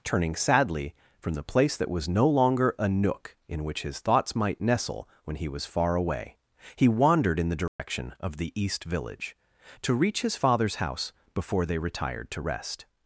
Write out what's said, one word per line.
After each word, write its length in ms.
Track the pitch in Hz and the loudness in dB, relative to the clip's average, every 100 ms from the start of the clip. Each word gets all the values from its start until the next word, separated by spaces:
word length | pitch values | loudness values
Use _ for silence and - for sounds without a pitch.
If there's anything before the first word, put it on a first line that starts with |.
Turning 320 | - 101 82 | 0 2 2
sadly 580 | 85 - 131 123 78 71 _ _ _ | 0 4 4 4 -2 -6 _ _ _
from 140 | - | -4
the 100 | 76 | -4
place 340 | - 127 147 - | 0 2 2 0
that 140 | - | -2
was 180 | 87 78 | -2 0
no 180 | 92 139 | 4 4
longer 480 | 143 127 127 127 - | 4 4 4 0 2
a 100 | 104 | 0
nook 460 | 98 98 - - _ - | 2 2 0 -10 _ -8
in 160 | 78 | -4
which 200 | 76 - | -4 -4
his 160 | 76 69 | -6 -4
thoughts 360 | - 123 - | 2 2 2
might 260 | 113 104 - | -2 -2 0
nestle 460 | 110 120 - 55 - _ | 0 0 0 -8 -10 _
when 100 | - | -10
he 120 | 73 78 | -6 -6
was 180 | 71 | -6
far 300 | - 85 85 | -4 0 2
away, 420 | 87 87 65 53 _ _ _ - | 2 0 -2 -6 _ _ _ -20
he 120 | - 127 | 2 4
wandered 520 | 110 143 170 104 82 | 6 4 4 2 2
in 100 | 85 | 0
the 60 | |
direction 600 | 82 85 - - - 62 - | 0 -4 -6 -8 -8 -8 -8
of 180 | 92 73 | -8 -6
the 140 | 82 - | -6 -2
east 240 | 98 - | -4 -4
village, 520 | 82 85 58 50 - - _ _ - - | -4 -4 -4 -10 -12 -14 _ _ -20 -8
to 120 | - | -2
reach 280 | 123 190 - | 2 2 0
his 160 | 233 - | -4 2
father's 380 | 131 117 107 | 2 4 2
house 380 | - 82 64 - _ _ | 0 -6 -4 -10 _ _
before 300 | - - 98 | -6 -2 0
they 140 | 85 82 | 0 0
retired 520 | 82 - 67 58 - | -2 -4 -6 -6 -10
to 100 | - | -6
rest. 480 | 76 62 - - - _ | -6 -6 -8 -14 -16 _